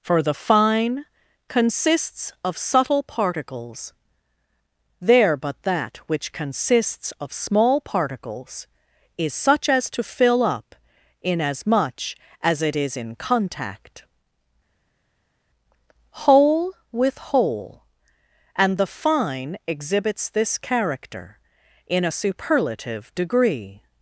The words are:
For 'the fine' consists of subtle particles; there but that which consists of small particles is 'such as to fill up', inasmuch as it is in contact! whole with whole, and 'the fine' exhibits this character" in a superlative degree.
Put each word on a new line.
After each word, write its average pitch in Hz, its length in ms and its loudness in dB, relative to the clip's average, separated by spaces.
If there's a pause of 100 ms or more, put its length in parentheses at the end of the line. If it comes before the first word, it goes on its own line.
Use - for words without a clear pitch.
For 165 220 2
'the 147 100 0
fine' 220 720 2 (420)
consists - 840 0 (100)
of 180 140 -4
subtle 285 460 2
particles; 131 920 -6 (1040)
there 185 380 4
but 139 240 -8
that 165 360 -4 (100)
which - 240 -4
consists - 880 -2
of 143 120 -8
small 240 500 0
particles 131 840 -6 (520)
is 160 180 -4
'such - 340 2
as 262 220 0
to - 100 -6
fill 247 400 2
up', 156 340 -4 (460)
inasmuch 170 920 -2 (260)
as 160 220 2
it 151 120 0
is 139 220 -2
in 117 180 -8
contact! - 920 -4 (2000)
whole 302 640 4 (180)
with 254 260 0
whole, 139 680 -2 (720)
and 190 220 2
'the 190 80 4
fine' 160 800 -2
exhibits 180 640 -2
this 214 260 -2
character" 135 840 -4 (480)
in 180 200 0
a 165 60 0
superlative 135 1000 -2
degree. 165 680 0 (200)